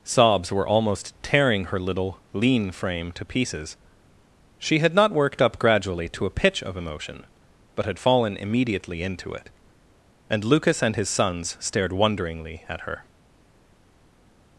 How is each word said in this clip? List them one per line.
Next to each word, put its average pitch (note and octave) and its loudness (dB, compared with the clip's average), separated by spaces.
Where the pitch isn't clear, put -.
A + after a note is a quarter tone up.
Sobs G#2+ 4
were G2 0
almost G#2+ 0
tearing B2 2
her F#2+ -4
little, F#2 -4
lean G#2+ 2
frame F2 -4
to - -10
pieces. F#2 -4
She D#3 0
had D#3+ 2
not G#3 4
worked C#3+ 0
up A#2+ 4
gradually F#2 2
to - -4
a F#2 -2
pitch - 0
of F#2 -8
emotion, D2+ -10
but G#2 -2
had G2+ -4
fallen A#2+ 2
immediately G2 -2
into F2+ -6
it, - -12
and G#2+ 0
Lucas D#3 4
and A2 0
his G#2 -2
sons F2 -2
stared F#2 -2
wonderingly E2+ -2
at E2 -8
her. - -10